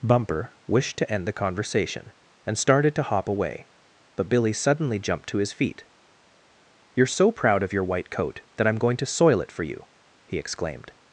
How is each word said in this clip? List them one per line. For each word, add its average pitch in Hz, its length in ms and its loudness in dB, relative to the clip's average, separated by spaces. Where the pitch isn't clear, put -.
Bumper 113 500 2
wished 120 320 0
to - 140 -2
end 95 160 -2
the 104 60 -4
conversation, 98 760 -2
and 107 100 -2
started 147 380 4
to 151 80 -2
hop 101 240 -2
away, 98 400 -2
but 98 140 -2
Billy 113 240 2
suddenly 143 440 0
jumped 95 320 -4
to 104 100 -2
his 101 120 0
feet. - 360 -4
"You're 127 120 6
so 208 260 2
proud 101 300 2
of 95 100 -4
your 98 100 0
white 90 260 -2
coat - 340 -4
that 110 120 0
I'm 110 120 0
going 120 180 2
to 139 80 -4
soil 135 360 4
it - 100 -8
for 87 140 -6
you," 65 220 -10
he 87 140 -6
exclaimed. 76 540 -8